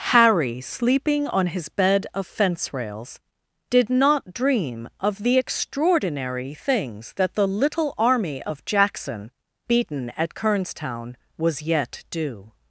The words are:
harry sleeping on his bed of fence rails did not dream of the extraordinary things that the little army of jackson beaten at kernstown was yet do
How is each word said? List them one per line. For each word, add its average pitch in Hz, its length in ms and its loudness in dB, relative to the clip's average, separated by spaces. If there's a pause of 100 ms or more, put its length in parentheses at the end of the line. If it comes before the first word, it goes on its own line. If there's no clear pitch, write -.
harry 180 500 4
sleeping 277 680 0
on 185 200 0
his 170 220 -6
bed 190 440 2
of 190 140 -4
fence - 460 -2
rails 113 460 -8 (500)
did 247 200 4
not 262 440 2
dream 160 560 -2 (100)
of 202 200 -2
the 247 180 2
extraordinary 151 1160 -2
things 135 640 -4
that 185 200 0
the 202 120 4
little 277 500 0
army 220 460 0
of - 220 -6
jackson 143 680 0 (360)
beaten 151 500 0
at 170 160 -2
kernstown 135 840 -4 (220)
was 156 240 0
yet 151 480 -2
do 120 420 -6 (180)